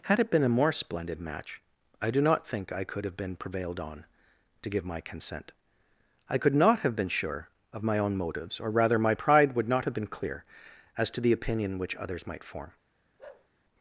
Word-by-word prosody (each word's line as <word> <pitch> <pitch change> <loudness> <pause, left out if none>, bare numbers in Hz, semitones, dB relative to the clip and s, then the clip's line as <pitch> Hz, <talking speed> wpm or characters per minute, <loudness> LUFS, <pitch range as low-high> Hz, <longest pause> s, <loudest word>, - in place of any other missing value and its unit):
Had 200 +3 +4
it 230 -1 +2
been 165 -3 +5
a 130 - +4
more 135 +7 +4
splendid 85 - -5
match, 80 -4 -10 0.4
I 110 - 0
do 135 +4 +3
not 155 +2 +3
think 105 -6 -6
I 95 - -3
could 100 +2 -7
have 95 -3 -6
been 95 -2 -6
prevailed 90 -1 -7
on 75 -3 -10 0.6
to - - -5
give 100 -2 -2
my 85 -2 -7
consent. - - -8 0.8
I - - 0
could 145 -1 +3
not 220 +10 +7
have 135 - 0
been 100 -4 -2
sure - - -3 0.2
of 110 - -10
my 110 -1 +1
own 100 -1 0
motives, 85 +1 -5
or 110 - -4
rather 115 +1 +4
my 110 0 +4
pride 145 +3 +6
would 115 -2 0
not 130 +1 +2
have - - -3
been 105 -1 -4
clear - - -8 0.5
as - - +1
to - - -4
the 120 -1 +5
opinion 105 -4 -3
which 90 - -4
others - - -8
might - - -11
form. - - -12
110 Hz, 210 wpm, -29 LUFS, 95-125 Hz, 0.8 s, not